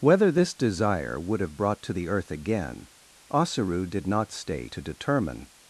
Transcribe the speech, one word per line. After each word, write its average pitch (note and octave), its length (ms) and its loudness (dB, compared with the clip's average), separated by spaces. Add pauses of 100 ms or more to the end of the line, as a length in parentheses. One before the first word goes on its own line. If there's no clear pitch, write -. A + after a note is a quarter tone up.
Whether F#3 300 6
this E3+ 240 2
desire F#2 640 0
would F#2+ 220 -2
have D#2+ 140 -4
brought G2+ 280 0
to - 100 -6
the F2+ 160 -4
earth F#2+ 240 -2
again, D2+ 560 -4 (420)
Ossaroo G2 560 0
did F2+ 220 -4
not G#2 240 0
stay B1+ 380 -8
to D2+ 160 -12
determine. D#2+ 680 -4 (220)